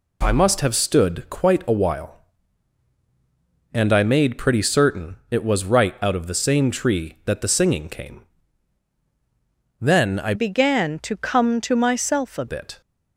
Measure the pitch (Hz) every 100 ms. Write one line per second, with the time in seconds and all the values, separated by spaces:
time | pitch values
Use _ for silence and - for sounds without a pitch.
0 | _ _ 107 120 196 - 139 113 - 151
1 | 92 85 - - 185 185 - 107 92 71
2 | 78 - _ _ _ _ _ _ _ _
3 | _ _ _ _ _ _ _ 117 107 104
4 | 104 139 139 - - 120 98 - 143 -
5 | 82 90 _ 117 110 101 92 123 101 -
6 | 101 92 85 87 - 143 135 - 135 95
7 | 80 - - 104 - - 185 92 76 -
8 | - - _ _ _ _ _ _ _ _
9 | _ _ _ _ _ _ _ _ 120 180
10 | 107 98 110 107 226 190 277 269 160 156
11 | - 208 - 254 233 233 - 240 240 247
12 | - 294 254 - 120 76 - - _ _
13 | _